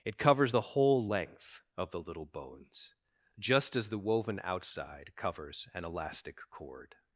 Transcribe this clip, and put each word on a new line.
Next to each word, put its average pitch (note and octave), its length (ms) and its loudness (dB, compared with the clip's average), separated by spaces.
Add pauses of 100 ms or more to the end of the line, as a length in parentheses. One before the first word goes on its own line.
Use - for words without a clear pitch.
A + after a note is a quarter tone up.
It G#2+ 140 -6
covers C#3 360 6
the A#2 100 6
whole C3+ 480 4
length - 560 -4 (140)
of F#2 140 -4
the F2 100 -4
little D#2+ 260 -10
bones C#2 680 -14 (440)
just B2+ 380 2
as G#2+ 120 0
the G#2+ 100 -4
woven G#2 440 0
outside D2+ 720 -6
covers D#2 600 -8
an F2 100 -8
elastic E2 540 -8 (120)
cord. - 460 -16 (180)